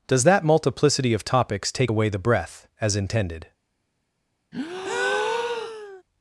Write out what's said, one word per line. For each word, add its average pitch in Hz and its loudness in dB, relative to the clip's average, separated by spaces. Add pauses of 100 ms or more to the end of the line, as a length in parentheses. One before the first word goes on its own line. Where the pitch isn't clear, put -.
Does 131 2
that 180 6
multiplicity 147 2
of 104 -2
topics - 0
take 120 0
away 110 2
the 98 -4
breath, 101 -2 (120)
as 104 0
intended? 95 -4 (2750)